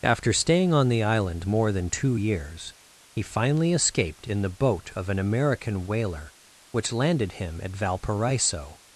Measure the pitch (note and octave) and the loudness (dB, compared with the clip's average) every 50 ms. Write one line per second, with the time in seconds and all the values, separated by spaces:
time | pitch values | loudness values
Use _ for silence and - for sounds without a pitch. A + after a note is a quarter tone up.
0 | - B2 A#2 - - A#2+ G#2+ - - - E3 F3+ F#3 F3+ D#3+ D3 C3+ B2 A#2+ A2+ | 4 2 2 2 2 0 2 2 2 4 4 4 4 4 4 4 4 4 4 2
1 | G#2+ G#2+ A2+ A2 G2+ F2+ E2+ E2+ F2 F#2+ G#2 A2 A2 G#2+ G2 F#2 F2+ E2+ - - | 2 2 2 2 2 0 -4 -4 -2 0 2 2 2 2 2 0 -2 -2 -2 0
2 | - C3+ B2 G#2+ G2+ G#2+ G#2 E2+ D2 D2+ E2 E2 - - - - - - - - | 0 0 0 2 0 0 0 -2 -4 -10 -14 -16 -16 -18 -18 -20 -20 -20 -20 -20
3 | - - - - G#2 - - G#2+ A2+ C3+ D3 D#3 E3 E3+ F3 D#3 - - - - | -20 -8 -6 -6 -6 -2 -2 0 2 2 2 2 2 2 2 2 0 2 2 2
4 | G2 D#2+ D2+ - - - G#2 G2+ G2 F#2+ F#2 - C3+ C3 G#2 - - - - G2+ | 0 0 -4 -8 -6 -2 0 0 0 -2 0 0 0 2 2 0 -4 -8 -8 -6
5 | F#2+ G2+ G2 G2 F#2+ G2+ A2 A#2+ C#3+ D3 B2+ - - A2+ G#2 F#2+ F2+ F#2+ G#2+ A2+ | -4 -2 0 0 0 0 2 2 2 0 0 -2 -2 -4 -4 -4 -2 -2 -2 -2
6 | A2+ G2 E2 D#2 D#2 D2+ - - - - - - - - - A#2 G#2 - A#2+ A#2 | -2 -2 -4 -8 -12 -16 -18 -20 -20 -20 -20 -20 -18 -4 -4 -2 -2 -2 -2 0
7 | C3 D#3+ F3 C#3+ G#2+ F2 - - G2 E2 D#2+ E2+ F#2 F#2+ F#2+ F#2+ G#2 F#2+ F#2 F#2+ | 2 2 2 2 0 -2 -2 -6 -8 -6 -6 -8 -8 -8 -6 -2 -2 -2 -2 -2
8 | - - G#2+ G2+ A2 B2 C3+ B2 - - - E2 C#2+ D2 - - - - - | -2 -2 -2 0 0 0 0 0 0 -2 -2 -4 -10 -12 -18 -20 -20 -20 -20